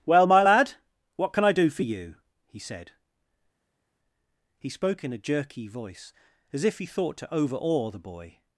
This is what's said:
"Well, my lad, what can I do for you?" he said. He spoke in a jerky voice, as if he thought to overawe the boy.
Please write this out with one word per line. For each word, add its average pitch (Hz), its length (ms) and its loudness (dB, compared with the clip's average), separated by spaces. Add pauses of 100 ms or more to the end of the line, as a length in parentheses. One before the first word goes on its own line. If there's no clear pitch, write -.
"Well, 175 220 6
my 190 180 6
lad, 208 340 4 (420)
what 185 160 -4
can 202 100 0
I 208 80 6
do 165 180 2
for 147 140 -4
you?" 92 320 -8 (320)
he - 140 -18
said. 87 320 -14 (1700)
He 131 120 -10
spoke 190 340 -6
in 127 80 -8
a 110 100 -12
jerky 143 440 -6
voice, 104 440 -14 (400)
as 143 120 -6
if - 160 -2
he 180 80 -10
thought 170 300 -6
to - 160 -14
overawe 143 580 -2
the 104 80 -16
boy. 85 400 -16 (180)